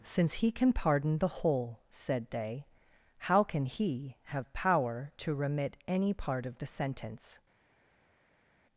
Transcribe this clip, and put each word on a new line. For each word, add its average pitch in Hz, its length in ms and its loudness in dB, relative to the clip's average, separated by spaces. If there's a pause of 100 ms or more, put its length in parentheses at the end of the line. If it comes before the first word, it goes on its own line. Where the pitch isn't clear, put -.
"Since - 320 2
he 226 160 2
can 254 220 4
pardon 151 460 2
the 185 80 2
whole," 127 520 0 (120)
said 123 400 -4
they, 120 340 -6 (520)
"how 196 260 4
can 147 240 0
he 135 600 -2
have 139 280 -6
power 139 680 0
to 156 160 -2
remit 143 420 -2 (100)
any 190 280 0
part 131 320 -4
of 127 120 -8
the 147 80 -6
sentence?" 131 760 -6 (1400)